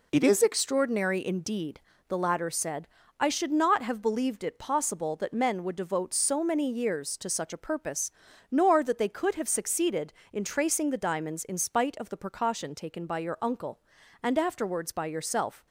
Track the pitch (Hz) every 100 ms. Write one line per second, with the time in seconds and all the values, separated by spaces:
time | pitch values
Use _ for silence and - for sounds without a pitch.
0 | _ 294 269 403 453 - - 269 269 220
1 | 190 190 - 185 170 214 156 - _ _
2 | _ 185 180 175 170 - 165 147 165 _
3 | _ - 294 - 320 302 330 403 233 226
4 | 220 220 262 214 175 _ - 285 - 170
5 | 160 156 190 226 254 196 175 180 175 190
6 | 185 - - 285 330 311 277 233 233 160
7 | 147 - 190 - 160 170 - 311 156 135
8 | - _ - - _ 262 381 311 247 233
9 | 208 - 370 320 277 - - - 349 180
10 | 151 - - 214 196 - 311 - 302 254
11 | 185 156 156 160 - 180 - 233 269 -
12 | 233 196 196 - 233 226 143 147 160 175
13 | 170 165 165 - 208 247 147 - _ _
14 | - - 240 262 349 - 208 175 170 -
15 | 160 160 - 233 131 - _